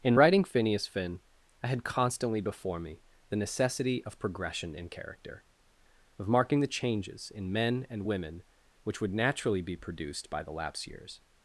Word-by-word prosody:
In 125 -1 +6
writing 175 +7 +10
Phineas 110 - +2
Finn 90 -2 -4 0.4
I 120 - -2
had 125 -2 -1
constantly 125 -3 +1
before 95 -4 -4
me 85 0 -11 0.3
the 100 - -2
necessity 125 +4 +1
of 105 - -12
progression 85 -5 -4
in 85 0 -11
character, - - -13 0.8
of 100 - -7
marking 125 +5 +5
the 140 - +3
changes 120 -6 -3
in 95 -3 -6
men 115 +4 +2
and 105 -4 -6
women 90 -5 -3 0.4
which - - -4
would 105 -3 -1
naturally 110 -5 +2
be 90 +1 -6
produced 80 -4 -8
by - - -4
the - - -13
lapse - - -5
years. - - -15
105 Hz, 170 wpm, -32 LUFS, 90-125 Hz, 0.8 s, writing